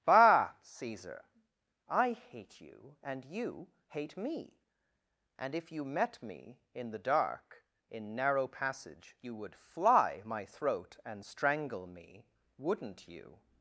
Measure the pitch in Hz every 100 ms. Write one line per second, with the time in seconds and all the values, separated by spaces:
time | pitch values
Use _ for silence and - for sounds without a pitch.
0 | - 202 233 165 95 - - - 120 104
1 | 92 - - _ _ _ _ _ - 170
2 | 247 233 - 120 95 - 76 52 120 143
3 | 143 135 127 190 214 80 185 _ _ 151
4 | 151 - 233 320 - _ _ _ _ _
5 | _ _ _ - 135 156 165 160 139 151
6 | 233 - 113 76 69 123 _ - 120 107
7 | 123 151 90 60 _ - _ _ _ 113
8 | 107 113 139 139 131 - 135 135 - 85
9 | - _ 123 110 98 - - - 202 247
10 | 101 76 107 110 98 - 143 98 90 -
11 | 120 104 98 - 143 147 147 104 90 87
12 | 82 95 - _ _ - 143 214 117 92
13 | - 85 52 90 _ _